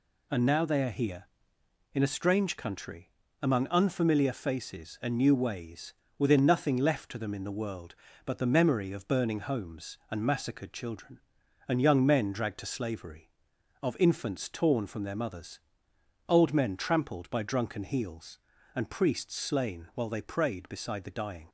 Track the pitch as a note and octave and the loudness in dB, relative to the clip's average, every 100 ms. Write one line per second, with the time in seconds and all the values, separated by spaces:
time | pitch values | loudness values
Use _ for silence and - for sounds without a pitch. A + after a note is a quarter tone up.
0 | _ _ _ B2+ B2 D3+ D#3+ C#3+ C3 G2 | _ _ _ 0 2 2 2 0 0 -2
1 | A2+ F2+ - _ _ _ _ _ _ C3+ | -4 -4 -14 _ _ _ _ _ _ 0
2 | C#3 - F3 F#3+ F#3+ - A2 G2 - F2 | 0 2 2 2 0 -4 -6 -6 -10 -14
3 | F2+ _ _ _ C3+ B2+ C3+ F3 G3 - | -18 _ _ _ 0 2 2 2 2 2
4 | E3 D3+ C3+ - D3 C3 - F2+ D#2 - | 2 4 2 0 -4 -4 -6 -14 -16 -8
5 | A#2+ A#2 C#3 C3+ B2 F#2+ E2 E2 - _ | -4 4 6 6 2 -4 -10 -14 -18 _
6 | _ _ C#3+ C#3+ C#3 E3+ D#3 B2+ C#3+ C#3+ | _ _ 6 6 6 4 2 2 0 0
7 | - A2 G#2+ G2+ G2 G2+ G#2+ F#2 F2 - | -8 -8 -6 -6 -6 -4 -6 -6 -12 -20
8 | - - - B2+ B2 D3 E3+ A#2 F#2+ G2 | -20 -12 -8 -2 4 6 6 2 -2 -8
9 | - C3 A#2+ G#2+ G2 C3+ F2 D#2+ - - | -2 0 2 -2 -2 -4 -6 -12 -14 -18
10 | _ G#2+ A#2 C#3+ - - F#2+ - A#2+ A2 | _ -2 -2 -2 -6 -10 -12 -10 -8 -10
11 | - A#2+ _ _ _ _ - B2 C#3+ C#3 | -12 -20 _ _ _ _ -2 2 4 6
12 | C3+ C#3+ G2+ G2 A2 - - - A#2+ A2 | 6 4 2 -2 -4 -6 -12 -6 -6 -6
13 | F2 D2+ _ _ _ _ _ _ B2+ - | -10 -16 _ _ _ _ _ _ -6 4
14 | F3 - A2 F#2 - - E3 B2 G2+ A2+ | 4 4 -4 -6 -10 0 2 2 0 -6
15 | G2+ G2+ A#2 G2 E2+ - _ _ _ _ | -6 -4 -6 -8 -14 -20 _ _ _ _
16 | _ _ - E3+ D#3+ D3 B2 F#2+ - E3 | _ _ 4 6 6 4 0 -2 0 0
17 | - F2+ F2 A#2 G#2 C3 A2+ A2 G2 C3+ | 0 -8 -4 -4 -2 -2 -2 -6 -4 -4
18 | G2+ E2 - - _ _ _ - A2 - | -4 -8 -18 -20 _ _ _ -6 -6 0
19 | F3+ A2+ - - - C#3+ A#2+ F2 E2+ - | 0 0 -8 -10 -2 -2 -2 -6 -10 -6
20 | A2+ G#2+ - - D3+ F#2 - G2 - G#2 | -4 -4 -6 -2 -2 -2 -10 -12 -8 -8
21 | F#2 G#2 G#2+ F2 D#2+ | -8 -8 -8 -10 -14